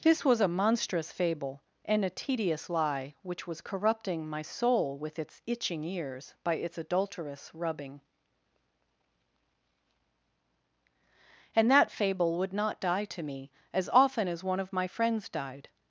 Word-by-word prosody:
This 325 -1 +5
was 245 -4 +6
a 200 - +6
monstrous 190 -3 +1
fable 150 -6 -2 0.2
and 215 -1 +3
a 190 - +1
tedious 185 - -2
lie 150 -4 0
which 180 -2 -7
was 170 -2 -7
corrupting 195 -5 -1
my 155 0 -4
soul 220 - +1
with 155 +2 -7
its 155 - -8
"itching 230 -10 -2
ears" 150 -7 -6
by 170 -1 +2
its 170 +1 -5
adulterous 165 -3 -3
rubbing. 155 -4 -5 3.5
And 225 +1 +6
that 280 +2 +8
fable 185 -5 +1
would 190 +1 -1
not 210 +1 -1
die 185 +3 +1
to 175 -3 -8
me 135 -2 -8 0.2
as 185 0 0
often 255 -5 +6
as 170 0 -4
one 185 0 0
of 190 0 -5
my 185 0 +1
friends 230 +2 0
died. 135 +1 -7
180 Hz, 145 wpm, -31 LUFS, 155-210 Hz, 3.5 s, that